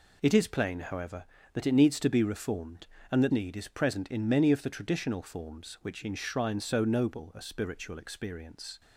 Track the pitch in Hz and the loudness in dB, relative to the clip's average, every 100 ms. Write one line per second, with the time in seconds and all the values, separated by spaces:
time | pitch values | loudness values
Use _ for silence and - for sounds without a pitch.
0 | _ _ 143 208 - - 98 87 87 92 | _ _ 4 4 4 -2 -2 -2 -6 -8
1 | 87 90 - _ - - 139 131 147 - | -6 -10 -14 _ -8 -2 2 8 6 6
2 | 139 123 104 101 - 104 82 87 - - | 2 4 2 0 -4 -6 -6 -16 -20 -20
3 | - 131 135 127 92 98 - - 147 98 | 0 2 4 2 0 -8 -10 -2 0 0
4 | 92 117 110 135 151 139 - - 104 170 | -4 -2 2 4 6 4 0 -8 -4 -2
5 | 139 98 - 90 80 78 - - 101 87 | -2 -4 -6 -12 -10 -14 -16 -10 -10 -8
6 | 110 95 - 131 113 101 - 120 110 113 | -8 -6 -4 -2 -2 -2 0 2 2 2
7 | 123 - 82 - - - 95 85 - 82 | 0 -4 -14 -14 -12 -6 -6 -6 -10 -12
8 | - - 104 85 80 - - - _ | -12 -10 -8 -10 -12 -14 -16 -16 _